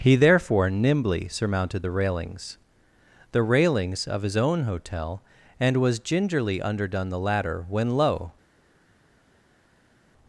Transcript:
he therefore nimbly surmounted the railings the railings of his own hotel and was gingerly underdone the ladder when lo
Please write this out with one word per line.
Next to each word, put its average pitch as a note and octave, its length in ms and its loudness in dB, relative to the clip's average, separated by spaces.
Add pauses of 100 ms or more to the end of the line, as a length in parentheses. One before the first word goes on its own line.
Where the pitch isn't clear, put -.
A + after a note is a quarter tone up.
he C3 120 8
therefore B2 560 4
nimbly G#2 560 0
surmounted F#2+ 560 -2
the F2+ 100 -4
railings F2+ 680 -4 (760)
the A#2 100 2
railings A2+ 640 2
of G2+ 160 -4
his G2+ 140 -2
own D3+ 260 0
hotel F2+ 640 -6 (340)
and B2+ 220 2
was B2 180 2
gingerly D#3 600 -2
underdone G2 480 -4
the F2+ 100 -4
ladder F#2 480 -2
when A2+ 300 -2
lo A2+ 340 0 (2000)